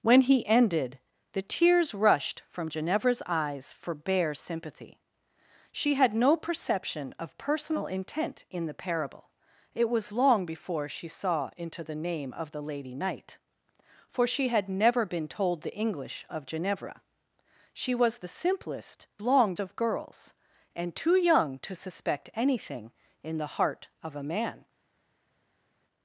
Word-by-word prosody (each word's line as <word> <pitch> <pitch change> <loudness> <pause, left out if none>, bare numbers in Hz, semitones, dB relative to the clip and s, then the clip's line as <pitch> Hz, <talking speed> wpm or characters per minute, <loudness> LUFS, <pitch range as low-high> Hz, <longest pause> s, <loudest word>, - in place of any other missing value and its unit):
When 245 +3 +9
he 265 -2 +5
ended, 175 - +4 0.4
the 195 - -2
tears 345 - +5
rushed 200 -8 +4
from 165 -3 -5
Ginevra's 190 +11 +1
eyes 150 -5 -2
for 170 - -6
bare 165 +1 0
sympathy 160 +1 -9 0.8
she 290 -1 +2
had 265 -5 +5
no 250 +7 +6
perception 190 - -3
of 165 -5 -9
personal 300 +1 -1
intent 270 - -4
in 175 -3 -4
the 155 - -5
parable; 165 -5 -4 0.4
it 235 -1 +2
was 225 -3 -1
long 245 -4 +5
before 160 -2 -4
she 165 - -6
saw 165 -5 -1
into 170 -1 -7
the 155 -1 -7
name 155 -4 -4
of 165 -2 -6
the 150 -1 -7
lady 140 -4 -7
knight, 190 +7 -5 0.7
for 245 - +2
she 255 +2 +1
had 215 -5 +2
never 225 +5 +4
been 170 -4 -4
told 180 -5 -1
the - - -6
English 210 -10 -4
of 155 -4 -7
Ginevra; 180 +7 -4 0.7
she 255 - -2
was 240 -1 +3
the 180 - -10
simplest, 365 - -4
long 245 -4 +5
of 200 -3 -5
girls, 230 -1 -3 0.4
and 175 0 -4
too 345 +3 +4
young 325 - +5
to 190 - -7
suspect 175 -5 -5
anything 225 - -1 0.3
in 160 +1 -4
the 150 -1 -6
heart - - 0 0.2
of 160 -2 -7
a 145 - -6
man. 185 +11 -3
190 Hz, 145 wpm, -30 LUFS, 160-240 Hz, 0.8 s, When